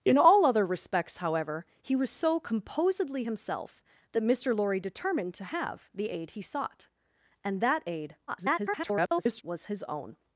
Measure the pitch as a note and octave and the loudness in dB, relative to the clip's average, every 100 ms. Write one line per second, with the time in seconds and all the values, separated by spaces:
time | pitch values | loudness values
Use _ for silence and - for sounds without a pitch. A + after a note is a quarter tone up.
0 | - C4 E4+ G4+ D#4 A3 F#3 F3+ - F#3 | 6 8 8 8 6 4 2 -2 -2 -2
1 | - - E3+ D#3+ D3+ D#3 - _ - C4 | -2 -4 -2 -2 -2 -6 -8 _ -2 0
2 | C4 - D#4+ E4 - A3 - - F4+ F#4+ | 0 0 0 0 -2 -4 -2 0 0 2
3 | D4 C4+ A#3 A3 - C3 - _ _ _ | -4 -4 -4 -6 -6 -6 -8 _ _ _
4 | _ A3+ A3 C4 C4 G#3+ G3+ F#3+ F#3 - | _ -2 2 2 2 0 2 0 -4 -4
5 | F#4+ D#4+ F3+ - F#3 E4+ C4 - _ F#3 | -2 0 -2 -8 -8 -6 -6 -8 _ -6
6 | G#3 F3 E3 G#3+ - C#4+ - _ - _ | -6 -6 -8 -10 -8 -6 -6 _ -20 _
7 | _ _ _ _ G3+ G3 A#3 D#4 F3 E3 | _ _ _ _ -6 0 0 0 -2 -6
8 | D3+ - - - G3 E4+ G#3 G#4 E4+ G#3 | -8 -12 -10 -6 -2 -2 -2 -4 -2 -2
9 | - E4+ B3 - - E3+ - G3+ E3 D3 | 0 0 -2 -6 -10 -10 -8 -8 -6 -8
10 | A2 - _ | -10 -16 _